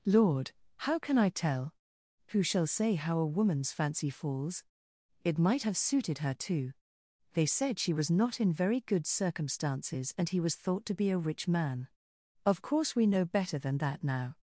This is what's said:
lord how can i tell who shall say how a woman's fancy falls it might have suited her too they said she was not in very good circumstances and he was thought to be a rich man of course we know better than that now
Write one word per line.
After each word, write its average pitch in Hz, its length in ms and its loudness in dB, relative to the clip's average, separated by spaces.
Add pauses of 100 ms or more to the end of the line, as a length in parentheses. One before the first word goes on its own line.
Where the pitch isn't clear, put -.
lord 190 480 4 (240)
how 311 200 -2
can 285 220 2
i 202 100 4
tell 143 460 -2 (540)
who 208 120 2
shall 175 240 2
say 214 300 0
how 160 240 -2
a 165 60 2
woman's 156 460 0
fancy 151 400 -2
falls 143 540 -6 (640)
it 160 120 0
might 196 260 4
have 208 140 -2
suited 240 440 -2
her 139 160 -2
too 139 380 -2 (600)
they 160 140 2
said 269 320 -2
she 170 160 0
was 151 160 0
not 220 280 2
in 190 140 2
very 196 280 0
good 175 260 -2
circumstances 143 1080 -4
and 170 140 -2
he 185 120 0
was 165 140 0
thought 185 300 -4
to 196 100 -4
be 196 140 0
a 180 160 0
rich 156 220 -2
man 143 420 0 (560)
of 202 160 4
course 311 340 0
we 226 120 4
know 190 180 4
better 185 320 -2
than 139 220 -2
that 143 240 -2
now 131 340 -2 (180)